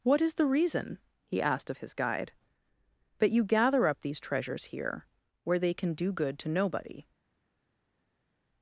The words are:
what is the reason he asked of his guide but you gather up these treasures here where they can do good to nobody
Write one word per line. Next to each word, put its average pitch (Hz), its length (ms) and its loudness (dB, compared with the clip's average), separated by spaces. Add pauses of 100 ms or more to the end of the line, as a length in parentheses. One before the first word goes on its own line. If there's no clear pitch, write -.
what 285 180 4
is 320 140 2
the 311 100 4
reason 277 540 0 (240)
he - 180 -2
asked - 280 0
of 135 80 -6
his - 160 -12
guide 120 380 -4 (840)
but 214 140 4
you 233 120 4
gather 226 420 4
up 151 160 2
these 143 180 -4
treasures 135 460 -4
here - 400 -6 (380)
where 175 160 0
they 175 140 0
can 175 200 -2
do 175 180 -2
good 147 280 -2
to - 100 -6
nobody - 560 -2 (1600)